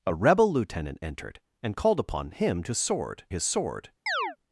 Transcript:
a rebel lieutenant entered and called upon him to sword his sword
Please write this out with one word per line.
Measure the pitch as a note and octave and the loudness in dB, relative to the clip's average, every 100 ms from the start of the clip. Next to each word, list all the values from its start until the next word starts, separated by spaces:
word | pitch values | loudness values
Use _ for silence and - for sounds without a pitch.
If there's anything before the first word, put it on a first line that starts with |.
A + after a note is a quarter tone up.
| - | -2
a | |
rebel | E2 A#2+ F#3+ A3 | 4 6 6 6
lieutenant | C#3+ G#2 E2+ D2 C#2 | 4 0 -4 -6 -6
entered | D#2+ C#2+ - - _ _ | -8 -8 -12 -16 _ _
and | A#2 | -6
called | G#2 A3 F3+ | 2 2 2
upon | - D2 C#2+ | -2 -4 -6
him | - G#3 F2+ | -2 0 0
to | F2 A#2 | -2 -4
sword | - F3+ B1 G1+ _ | -2 -2 -4 -10 _
his | F2 | -6
sword | - G#3+ A#2+ G#1 - _ - C#5+ A#4 C#4 _ | -2 -2 -2 -6 -12 _ -6 -4 -4 -8 _